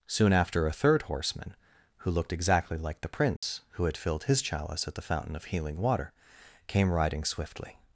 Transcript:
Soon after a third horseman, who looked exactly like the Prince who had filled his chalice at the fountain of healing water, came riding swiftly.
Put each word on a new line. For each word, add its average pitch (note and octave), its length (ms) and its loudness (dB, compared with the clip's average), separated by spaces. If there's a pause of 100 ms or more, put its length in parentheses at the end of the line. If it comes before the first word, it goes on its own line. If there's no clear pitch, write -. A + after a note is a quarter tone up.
Soon G#2 260 6
after F2 340 4
a D#2 60 0
third D3+ 300 4
horseman, - 520 -6 (420)
who - 140 -2
looked E2+ 220 0
exactly E2+ 440 2
like D#2+ 240 -6
the - 80 -8
Prince - 520 -2 (100)
who F2 140 -2
had D#2 120 0
filled D#2+ 260 -4
his C3+ 180 2
chalice D#2 460 -4
at - 80 -10
the - 60 -8
fountain D#2 340 -4
of D#2 100 -10
healing D#2 320 -4
water, G#2 340 -2 (560)
came F#2+ 240 2
riding D#2 320 2
swiftly. - 540 -8 (180)